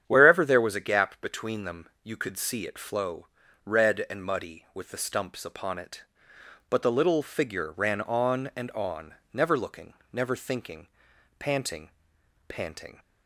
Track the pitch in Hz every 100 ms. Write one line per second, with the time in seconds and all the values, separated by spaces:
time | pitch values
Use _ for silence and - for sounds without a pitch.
0 | _ 131 147 175 143 127 113 101 104 104
1 | 98 - - - 110 110 95 85 82 _
2 | 110 110 - 95 - 120 82 - - 104
3 | 95 82 - _ _ _ - 110 110 95
4 | - 98 92 95 87 80 _ 95 90 -
5 | - 107 92 - 87 - 95 90 - -
6 | - _ - - - - _ 123 123 120
7 | 175 156 - - 139 95 78 82 104 101
8 | - 117 123 127 131 - 123 110 95 80
9 | 78 - _ 113 165 147 104 - 82 -
10 | _ 120 123 123 - 127 - 80 87 _
11 | _ _ _ _ 143 139 - 80 78 _
12 | _ _ _ _ _ - 87 78 - -
13 | _ _